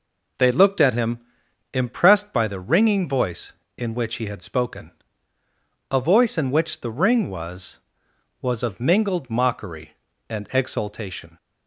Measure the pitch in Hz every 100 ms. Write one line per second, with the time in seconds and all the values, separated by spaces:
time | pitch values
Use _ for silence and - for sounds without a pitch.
0 | _ _ _ _ 127 123 196 202 139 120
1 | 117 117 _ _ _ _ _ 131 123 -
2 | 180 202 - 123 107 95 92 170 226 202
3 | 160 135 98 87 - _ _ - 117 113
4 | 113 - 104 101 - 127 123 101 82 _
5 | _ _ _ _ _ _ _ _ _ 135
6 | 127 208 240 - 131 143 156 - 120 117
7 | 196 247 131 90 82 92 - - _ _
8 | _ _ _ _ 127 117 120 98 127 202
9 | 202 180 135 113 127 - 95 80 - _
10 | _ _ _ 110 101 135 127 - 104 -
11 | 101 - 80 82 _ _